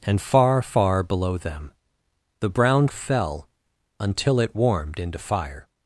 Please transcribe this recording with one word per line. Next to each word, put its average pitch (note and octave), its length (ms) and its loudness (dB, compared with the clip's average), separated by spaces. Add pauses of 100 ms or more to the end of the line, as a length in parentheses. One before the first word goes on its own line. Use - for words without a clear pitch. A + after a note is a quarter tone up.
And G2+ 180 0
far, C3 400 4
far F#2+ 420 0
below F#2 340 -2
them D2 340 -10 (720)
the G#2+ 80 -2
brown B2+ 400 4
fell D#2+ 580 -4 (520)
until A2+ 400 0
it A#2 160 -2
warmed F2 420 0
into E2+ 220 -6
fire. D2+ 480 -6 (180)